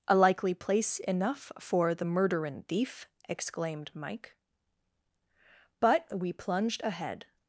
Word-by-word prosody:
"'A 195 - +7
likely 185 0 +6
place 200 +4 +1
enough 195 +9 -2
for 170 -3 +2
the 175 +1 -4
murderin' 170 -4 0
thief!' 225 +10 -2 0.2
exclaimed 155 -3 -5
Mike. 160 +9 -10 1.4
"But 330 - +6
we 180 -2 -2
plunged 200 +5 -1
ahead. 185 -7 -5
185 Hz, 110 wpm, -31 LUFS, 170-200 Hz, 1.4 s, A